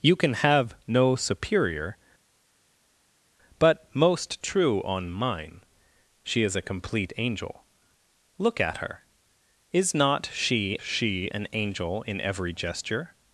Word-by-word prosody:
You 165 +5 +8
can 165 -6 +2
have 145 -1 +4
no 130 +3 +5
superior, 130 - -1 1.6
but 160 0 +5
most 170 +4 +2
true 175 - +2
on 95 -2 -4
mine., 90 -5 -4 0.6
She 115 - +1
is 100 -3 +1
a 100 - 0
complete 95 +2 -5
angel. 115 -3 -4 0.7
Look 230 +4 0
at - - +1
her. - - -9 0.7
Is 180 0 +3
not 140 -1 +3
she 105 -4 +1
she 100 -4 0
an 105 0 -5
angel 100 -1 -3
in 100 -3 -5
every 95 -3 -3
gesture? - - -5
110 Hz, 120 wpm, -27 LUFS, 95-145 Hz, 1.6 s, You